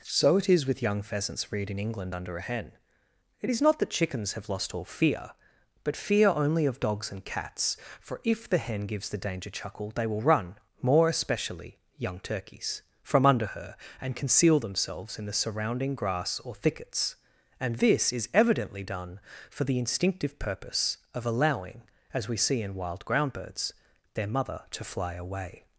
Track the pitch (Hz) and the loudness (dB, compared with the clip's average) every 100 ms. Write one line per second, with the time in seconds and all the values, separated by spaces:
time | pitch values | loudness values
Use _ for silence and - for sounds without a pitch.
0 | - - 143 190 190 180 135 123 110 104 | -2 4 6 6 6 4 4 0 2 0
1 | 104 104 - - - 104 98 101 107 107 | -2 -4 -4 -6 -4 -4 -2 -2 -2 -2
2 | 92 90 90 87 87 120 85 _ _ _ | -4 -4 -6 -6 -4 -4 -6 _ _ _
3 | _ _ _ _ 214 226 294 311 - - | _ _ _ _ -2 4 4 4 0 0
4 | 165 123 104 - - 95 - 90 82 - | 0 0 -4 -6 -4 -4 -4 -6 -8 2
5 | 160 113 - - _ _ _ _ - - | 2 2 -6 -16 _ _ _ _ -4 -4
6 | - 208 214 156 147 160 147 123 113 104 | 2 6 6 6 2 4 2 2 0 0
7 | - 95 - - - - - - - - | -4 -8 -6 -6 -6 -4 -4 -4 -12 -20
8 | - 131 226 226 - 170 120 107 101 104 | -12 -4 0 0 2 0 0 -4 -2 -4
9 | - 101 101 92 95 - 92 - 107 113 | -4 -4 -4 -4 -8 -8 -10 -8 -6 -2
10 | 113 107 127 143 90 98 _ _ 127 151 | -2 2 4 4 2 -14 _ _ 4 6
11 | 165 156 - 120 - 85 87 _ _ _ | 6 0 -2 -2 -4 -8 -12 _ _ _
12 | 110 90 - 101 - - - - _ _ | -6 -6 -4 -6 -6 -10 -8 -8 _ _
13 | - 139 135 127 107 - 87 - - - | 2 6 6 4 0 -6 -10 -14 -18 -10
14 | 131 123 131 - 170 156 110 98 - 82 | -8 -4 2 6 6 6 2 -4 -4 -6
15 | 104 - 104 - 117 104 110 123 135 135 | -8 -8 -4 -2 -2 -2 -2 -2 -2 -2
16 | 101 90 90 - 127 107 156 - - - | -2 -2 -4 -6 -8 0 0 0 -8 -4
17 | - - _ _ _ _ 127 117 240 143 | -4 -6 _ _ _ _ -4 2 4 4
18 | - 123 - 190 233 151 107 98 95 92 | 2 -2 2 4 4 2 -2 -8 -6 -6
19 | 90 92 - - - - 135 123 120 - | -6 -10 -16 -20 -18 -4 0 0 -2 2
20 | 185 185 143 - 107 95 - - - - | 0 2 -4 -2 -4 -4 -6 -4 -2 -4
21 | _ 127 117 117 151 117 92 117 - _ | _ -4 -2 2 2 2 -6 -14 -20 _
22 | _ 131 107 113 - 131 101 95 87 87 | _ -6 -4 -2 0 0 -2 -4 -4 -6
23 | - 127 143 98 - - - - _ _ | 0 0 0 -4 -10 -8 -10 -10 _ _
24 | _ - 104 127 127 82 - - - - | _ -4 -2 -2 -2 -6 -10 -12 -8 -4
25 | 87 87 90 95 90 - _ | -4 -4 -6 -6 -8 -12 _